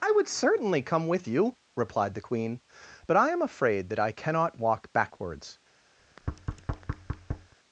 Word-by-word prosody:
"I 400 - +4
would 405 -2 +5
certainly 195 - +3
come 165 +5 0
with 180 +2 0
you," 240 +3 +2 0.2
replied 100 -4 0
the 105 - -7
Queen, 115 +2 -4 0.5
"but - - +5
I - - +8
am 345 -2 +1
afraid 100 - +1
that 110 - -4
I 105 +1 +3
cannot 160 +1 0
walk 115 -1 0
backwards." - - -3
145 Hz, 140 wpm, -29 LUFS, 110-185 Hz, 0.5 s, I